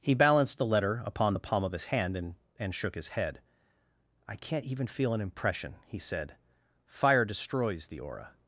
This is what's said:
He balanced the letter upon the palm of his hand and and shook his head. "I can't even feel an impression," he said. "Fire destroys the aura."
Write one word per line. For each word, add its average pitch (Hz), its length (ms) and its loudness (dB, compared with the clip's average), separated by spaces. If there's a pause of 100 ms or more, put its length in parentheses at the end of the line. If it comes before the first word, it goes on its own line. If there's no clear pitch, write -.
He 139 120 4
balanced 143 420 6
the 127 80 0
letter 107 400 2
upon 107 300 2
the 98 80 0
palm 98 240 0
of 90 80 -2
his 85 120 -4
hand 95 320 -2
and 87 180 -6 (260)
and 95 120 -4
shook - 220 -4
his 80 140 -6
head. 80 320 -4 (880)
"I 101 80 -10
can't - 280 -4
even 131 220 -4
feel 123 260 -2
an 110 80 -2
impression," 92 540 -4 (120)
he 98 120 -8
said. 78 380 -6 (500)
"Fire 135 380 4
destroys 104 640 -2
the 73 100 -10
aura." 62 320 -12 (160)